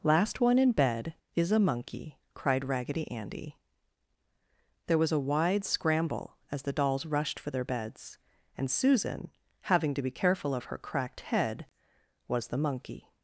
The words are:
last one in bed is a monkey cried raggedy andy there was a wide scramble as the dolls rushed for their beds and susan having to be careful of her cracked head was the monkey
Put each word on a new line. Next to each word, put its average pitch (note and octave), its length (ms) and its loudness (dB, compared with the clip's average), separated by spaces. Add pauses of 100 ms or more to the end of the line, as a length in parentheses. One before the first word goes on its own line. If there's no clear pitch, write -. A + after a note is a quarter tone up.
last E3 380 4
one A#3+ 160 6
in C4 140 6
bed B2+ 420 2 (220)
is E3+ 160 2
a A3 80 4
monkey B2+ 600 0 (140)
cried C3 320 0
raggedy C3 460 -2
andy A#2 460 -8 (1300)
there E3+ 100 4
was D#3 140 4
a D#3 80 2
wide D#3+ 440 0
scramble - 760 -2 (140)
as C#3 120 -6
the C#3 100 -2
dolls C3+ 320 0
rushed D3+ 340 -2
for - 120 -8
their C3 120 -2
beds A#2+ 560 -6 (380)
and C3+ 160 -2
susan - 600 0 (300)
having E3 320 0
to C3+ 80 -2
be B2+ 80 -2
careful F3+ 460 0
of B2 100 -6
her C3 120 -8
cracked - 440 -6
head C#3 440 -2 (600)
was A#2+ 200 -2
the B2 100 -4
monkey C3+ 520 -4 (140)